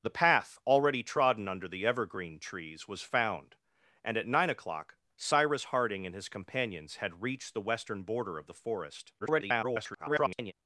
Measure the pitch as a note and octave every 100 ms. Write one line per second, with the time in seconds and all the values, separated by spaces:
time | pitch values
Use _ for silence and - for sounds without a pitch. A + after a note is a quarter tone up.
0 | A2+ - E3+ C#3+ - - - C#3 C#3+ C3
1 | A2+ D3+ C3 A2+ G2 F#2 F2+ F#2 G#2+ B2
2 | G2+ G2 E2+ D#2 - F#2 D#2+ D#2 - G2
3 | - B2+ A2+ E2+ C2+ _ _ _ _ _
4 | - A2+ A2 C#3+ F3+ C3 - D#2 D#2 _
5 | _ _ - D3 D3+ C#3 - B2+ A#2+ G2
6 | F#2 F#2+ - G2+ F#2 C3 A#2+ F2 D2+ -
7 | G2+ F2 A#2+ C3+ - A2+ G2+ A2+ - G2+
8 | F#2+ A#2 G2+ D#2 D2+ - A#2 G#2 D2+ -
9 | - _ G#2 D#3 G2+ A#2 B2 A#2+ - G2+
10 | - D3 D3 - A2 -